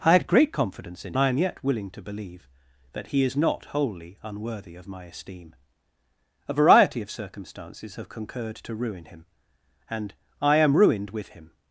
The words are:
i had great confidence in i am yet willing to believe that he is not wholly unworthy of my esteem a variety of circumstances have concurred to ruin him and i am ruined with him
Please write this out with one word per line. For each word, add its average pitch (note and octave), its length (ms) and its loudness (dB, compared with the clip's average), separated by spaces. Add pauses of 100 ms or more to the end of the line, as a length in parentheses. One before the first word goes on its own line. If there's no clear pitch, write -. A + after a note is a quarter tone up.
i E3 100 6
had F3+ 120 6
great C4 260 6
confidence F#2+ 540 -4
in F2+ 120 -8
i C3+ 120 2
am B2+ 100 0
yet F3 240 -2
willing A2+ 280 -2
to G2 120 -14
believe G#2 440 -10 (460)
that - 140 -8
he C3+ 160 2
is B2+ 120 0
not D3 300 0
wholly F#2+ 560 -4
unworthy G#2 540 -8
of F2 120 -14
my F#2 180 -10
esteem F2 500 -14 (920)
a - 60 -6
variety D#3+ 480 6
of G2+ 80 -8
circumstances F#2+ 840 -12
have G2+ 140 -10
concurred A2 480 -8
to - 180 -8
ruin G#2+ 300 -6
him E2 200 -18 (640)
and G#2+ 240 -6 (280)
i D3 160 4
am D3 200 4
ruined A2 360 4
with G#2+ 160 -6
him D#2+ 240 -20 (200)